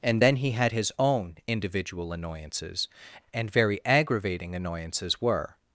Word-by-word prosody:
And 115 -2 +2
then 130 +3 +7
he 135 +1 0
had 120 -1 +2
his 110 -3 0
own 130 -11 +2
individual 95 -6 -3
annoyances, 80 -3 -5 0.5
and 115 -1 -3
very 105 -2 +4
aggravating 105 - +2
annoyances 85 -2 -3
were. - - 0
105 Hz, 135 wpm, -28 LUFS, 85-120 Hz, 0.5 s, then